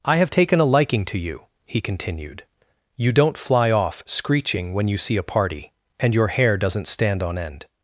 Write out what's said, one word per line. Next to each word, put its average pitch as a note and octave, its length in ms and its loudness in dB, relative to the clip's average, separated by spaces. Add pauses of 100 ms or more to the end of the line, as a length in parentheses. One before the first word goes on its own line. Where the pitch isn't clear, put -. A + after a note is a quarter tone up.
"I D#3 140 2
have F3 140 2
taken F3+ 300 4
a D#3 40 4
liking C3 420 2
to - 120 -4
you," E2+ 280 -6 (200)
he - 160 -4
continued; E2 640 -8 (520)
"you A#2+ 160 0
don't C#3+ 240 4
fly A#2+ 340 2
off, G2+ 360 0
screeching, G2+ 680 -2
when G#2 160 0
you G2+ 80 0
see G#2+ 200 0
a F#2 80 0
party, E2+ 480 -2 (260)
and A#2 160 2
your A2 140 4
hair A2+ 280 2
doesn't G2 320 -2
stand G2+ 340 0
on F2 160 -4
end. D2+ 280 -10 (180)